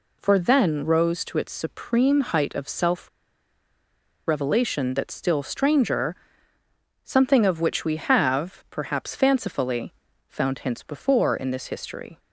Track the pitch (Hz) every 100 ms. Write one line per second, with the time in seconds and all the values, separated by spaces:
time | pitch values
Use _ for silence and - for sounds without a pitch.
0 | _ _ - 202 175 269 185 147 151 160
1 | 170 170 - 160 - - 165 - - 233
2 | 262 285 254 160 147 - 147 - 175 175
3 | - _ _ _ _ _ _ _ _ _
4 | _ _ - 147 139 214 247 - 127 131
5 | - - - 151 139 - 285 302 220 120
6 | 135 180 _ _ _ _ _ _ _ _
7 | - 262 262 262 208 165 165 - 160 156
8 | - 247 139 131 180 - _ - 143 139
9 | - - 269 269 - - 127 120 - _
10 | _ _ _ - 131 131 131 120 - 143
11 | - 262 151 117 131 131 - - - -
12 | 50 - _